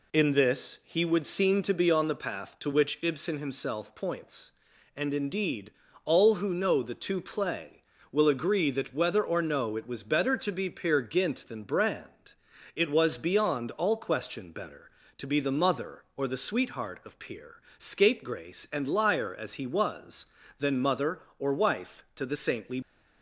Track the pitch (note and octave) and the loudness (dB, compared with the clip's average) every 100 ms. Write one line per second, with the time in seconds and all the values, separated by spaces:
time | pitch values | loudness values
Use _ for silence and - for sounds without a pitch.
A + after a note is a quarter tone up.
0 | _ D#3 D3+ C#3 C3 - - - - E3 | _ 2 4 6 4 4 -2 -4 -6 -2
1 | E3+ E3 D3+ - F#3+ G3 F#3+ F3+ F3 D#3+ | 2 2 4 4 4 4 2 2 4 4
2 | D#3 D3 B2+ G2+ G2 - D3 C#3+ C#3+ - | 2 -2 -4 -6 -8 -6 0 2 2 0
3 | E3+ D3+ - D3+ D3 B2+ C3+ A2 G#2 - | -2 -2 -2 -2 -4 -4 -4 -6 -10 -8
4 | F#3 A2+ - - - _ _ _ _ - | -6 -6 -8 -10 -10 _ _ _ _ -6
5 | D3 C#3+ C#3 G3+ G3 A#2 G2 _ _ - | -2 -2 -2 -2 -2 -4 -10 _ _ -12
6 | - E3+ G#3+ G3 G3 F3+ F#3+ D3+ A#2 A#2 | 2 6 6 4 -2 0 2 2 0 -6
7 | - F#3+ - - F#3+ A2 D#2+ - _ _ | -4 -4 -4 -4 -4 -4 -10 -20 _ _
8 | _ C#3 D3+ C3+ F3+ G#3 D3+ C3 C3 C3+ | _ 2 4 2 0 2 0 -2 -4 0
9 | E3+ G3 F3 E3+ D#3+ C#3+ A#2 A2 A2+ A#2 | 0 2 0 -2 0 -2 -2 -4 -6 -8
10 | G#2 D3+ G#3 C4 - F#3 F#3+ - F3 D3 | 0 0 2 0 -2 -2 -6 -4 2 2
11 | A2+ F3 F#3 - - A2 G2+ D#3 G#3+ A2 | 2 0 0 -4 -8 -12 -2 0 0 -2
12 | - _ - - _ - - - D#3+ D3+ | -12 _ -20 -20 _ -20 -14 -4 2 4
13 | D#3+ B2 D3+ G3+ G#3 B2+ A#2 - F3+ A3 | 4 2 0 2 2 0 -4 -2 0 0
14 | - C#3 - - F2+ E2 E2+ D2 - _ | 0 -2 -2 -8 -8 -12 -12 -14 -20 _
15 | - - C3+ D3 C3+ C#3 F3+ B2+ F2+ C#2+ | -20 -12 -2 0 0 2 2 0 -6 -12
16 | _ - C3+ B2+ - A3 B3+ C3+ G#2+ F2+ | _ -6 -4 0 2 2 -2 -4 -8 -10
17 | G#2+ - - F2 D2+ - - - - - | -16 -18 -14 -14 -16 -20 -20 0 2 6
18 | G3+ B3 A#2+ G#2 E2+ - - D3 C3+ F#3+ | 6 4 -6 -10 -6 -6 -4 -4 -2 2
19 | G#3+ D#3+ G#2 F#2+ A2 - B2+ E3 F#3 F2 | 2 2 -2 -6 -4 -4 -2 0 0 -2
20 | - - - _ - _ C#3+ C3 C#3 B2 | -10 -10 -10 _ -20 _ -2 2 0 0
21 | D3 F#3 - _ C#3 C#3 G#3 A2+ F2+ - | -2 -4 -16 _ -4 2 0 0 -6 -16
22 | _ - C3 C#3+ - A#2+ - B2+ - _ | _ -8 -2 0 2 0 -4 -8 -8 _
23 | _ _ | _ _